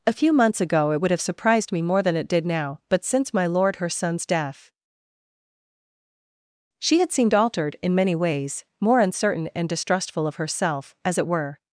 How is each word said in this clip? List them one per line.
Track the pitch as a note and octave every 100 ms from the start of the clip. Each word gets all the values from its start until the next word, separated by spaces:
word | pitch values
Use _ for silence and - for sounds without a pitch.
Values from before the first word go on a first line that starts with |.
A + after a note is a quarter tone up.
| -
A |
few | A3+ D#4
months | D4+ A3+ -
ago | F3 D#3+ D3+
it | D3+
would | F3+
have | F3 -
surprised | E3+ A3+ A3+ -
me | F3
more | E3+ F#3+
than | F#3+
it | E3 -
did | F3
now; | E3 E3 C#3+ D3+ _
but | F#3
since | - C4 C4+
my | G3+
lord | F3 F3 F#3+
her | F#3 F3
son's | - F3 E3+
death, | - E3+ C#3+ - - _ _ _ _ _ _ _ _ _ _ _ _ _ _ _ _ _ _ _ _ _
she | - D#4+
had | F4+
seemed | - A3+
altered | G#3 A#3 - D3+ -
in | F3+
many | F#3 F#3+
ways, | E3 E3+ C#3+ C#3 - _ _
more | G3+ B3+
uncertain | F#3+ - G#3 E3 D#3+
and | - E3
distrustful | E3 - F#3 - - D#3
of | -
herself, | D3+ - F3+ C#3+ - _
as | F#3 F3
it | D#3
were. | E3+ C#3+ D3 _